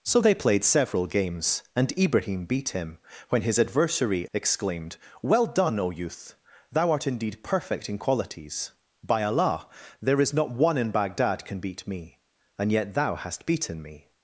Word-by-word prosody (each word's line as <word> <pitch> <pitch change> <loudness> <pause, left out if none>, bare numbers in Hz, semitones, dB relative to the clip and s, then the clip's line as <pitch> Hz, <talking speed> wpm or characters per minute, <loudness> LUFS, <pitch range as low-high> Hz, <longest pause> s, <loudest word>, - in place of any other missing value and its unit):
So 240 - +5
they 220 -4 +6
played 100 - +2
several 100 -3 +4
games 85 -3 0
and 130 +7 +1
Ibrahim 100 - +1
beat 135 +6 -1
him, 85 -3 -6 0.3
when - - +2
his 115 0 +2
adversary 125 - +2
exclaimed, 85 -4 -1 0.2
"Well 235 +3 +4
done, 185 - +1
O 90 -2 -1
youth! 85 -1 -10 0.4
Thou 165 +2 +2
art 150 -3 +1
indeed 115 -5 -4
perfect 190 -2 -2
in 105 -1 -5
qualities. 80 - -3 0.3
By 110 - +1
Allah, 105 0 +1 0.3
there 135 +1 +2
is 140 0 +3
not 150 -5 0
one 160 +2 +4
in 120 -3 0
Baghdad 100 -3 0
can 100 - -7
beat 95 0 -8
me, 90 -5 -9 0.4
and 100 +1 0
yet 105 -3 0
thou - - +1
hast - - -7
beaten 155 - -2
me!" 75 -1 -17
105 Hz, 170 wpm, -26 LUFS, 90-140 Hz, 0.4 s, they